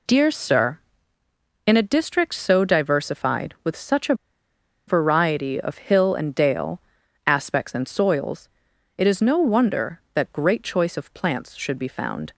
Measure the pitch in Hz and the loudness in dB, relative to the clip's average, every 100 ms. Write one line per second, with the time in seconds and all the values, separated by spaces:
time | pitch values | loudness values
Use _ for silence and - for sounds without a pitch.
0 | - 262 302 - - 127 117 160 _ _ | 2 4 4 0 0 2 2 -4 _ _
1 | _ _ _ _ _ _ - 226 202 302 | _ _ _ _ _ _ 2 2 4 -2
2 | - - 339 - - 185 190 165 147 143 | 0 -2 -2 -4 2 2 4 2 2 -2
3 | - 147 131 123 - - 165 - - 277 | -2 -4 -2 -2 -6 -6 -8 -8 -4 -2
4 | - 262 _ _ _ _ _ _ _ 175 | 0 -2 _ _ _ _ _ _ _ 0
5 | 151 156 170 151 135 131 - - - 196 | 2 2 2 -2 -4 -6 -6 -10 0 2
6 | 190 - 151 135 143 85 76 - _ _ | 4 0 -4 2 2 2 -4 -8 _ _
7 | _ _ - 143 - 143 - 123 131 - | _ _ 0 0 0 -4 -4 -6 -4 0
8 | 196 147 - - _ _ _ _ _ - | 0 0 -2 -10 _ _ _ _ _ 0
9 | 196 190 226 320 302 214 233 190 113 170 | 0 2 2 2 2 2 0 -2 -6 -10
10 | _ 151 135 - 156 226 - 185 170 - | _ -4 -4 -2 0 0 -2 -2 -2 -4
11 | - - 180 127 - - - 131 131 - | -12 -6 -4 -4 -8 -10 -8 -6 -6 -6
12 | 120 104 131 | -6 -6 -10